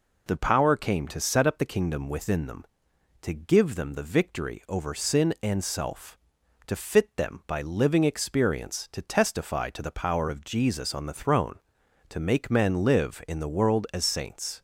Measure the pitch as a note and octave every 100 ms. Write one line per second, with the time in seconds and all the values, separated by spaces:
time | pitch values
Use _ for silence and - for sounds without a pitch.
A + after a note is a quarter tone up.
0 | _ _ - F#2+ - A#2+ D3+ D3 - F#2
1 | C#2+ D#2 - C3 C#3+ - C#3 G2+ F2 D2+
2 | C#2 D2 - F#2 C2+ A#1 - _ _ _
3 | _ _ - D#2+ D#2+ F#3+ F#3 E2+ C#2 C#2+
4 | D2 B2 F3+ - C#2 G#1+ - F#2+ D2+ D2
5 | - C#3+ E3 - G#2+ G2 - - C2 -
6 | - - _ _ _ _ - - - G#3+
7 | G#3 - C#2 - - D2+ D2 F2+ C#3+ E3
8 | D#3 - - C3+ A#2 C2+ A#1 - - -
9 | - - A3 - - C#2+ B1 - D2+ -
10 | F2 E2+ D#2+ C#2+ - A2 B2+ D2+ C2 C#2+
11 | D2 - - C#3+ B1 - _ _ _ _
12 | _ - D#2+ C3+ - A#2 G2+ F2+ G#2+ B2
13 | C#2 - - E2 D2+ E2 A2 A2 G#2 F2+
14 | - - B1+ - - -